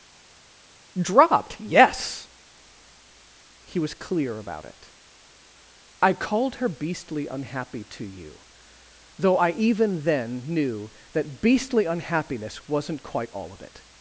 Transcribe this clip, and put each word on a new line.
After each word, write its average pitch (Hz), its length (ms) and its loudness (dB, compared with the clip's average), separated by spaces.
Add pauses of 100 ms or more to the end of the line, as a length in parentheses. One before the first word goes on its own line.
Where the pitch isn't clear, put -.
(1000)
"Dropped, 190 640 6
yes." - 640 4 (1400)
He - 160 -6
was 151 140 -4
clear 131 460 -4
about 82 260 -10
it. - 260 -20 (1080)
"I 190 100 4
called 240 440 -2
her 247 120 -4
beastly 151 600 -6
unhappy 131 580 -8
to - 180 -14
you 90 380 -14 (760)
though 185 200 4
I 175 140 4
even 214 500 2
then 127 460 0
knew 127 440 -2 (200)
that 147 300 -4
beastly 233 440 2
unhappiness 156 840 -4
wasn't 147 360 -4
quite 117 280 -6
all 92 220 -10
of - 80 -18
it. - 220 -20 (160)